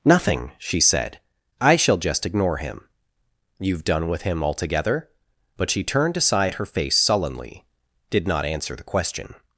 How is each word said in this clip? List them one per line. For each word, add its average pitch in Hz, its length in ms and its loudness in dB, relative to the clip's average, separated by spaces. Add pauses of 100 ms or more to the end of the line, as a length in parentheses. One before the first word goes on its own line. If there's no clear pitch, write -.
"Nothing," 92 540 2
she - 220 -4
said. - 400 2 (400)
"I 143 160 6
shall 120 220 4
just 85 280 -2
ignore 90 320 0
him." 73 280 -10 (720)
"You've 92 240 -2
done 82 240 0
with 85 160 -4
him 82 200 -2
altogether?" 78 640 -2 (500)
But 92 120 -2
she 98 140 -2
turned 156 340 0
aside 98 380 2
her 104 100 -4
face 71 320 -2
sullenly, 67 680 -2 (440)
did 92 180 0
not 78 180 0
answer 73 320 -4
the - 80 -16
question. - 520 -4 (240)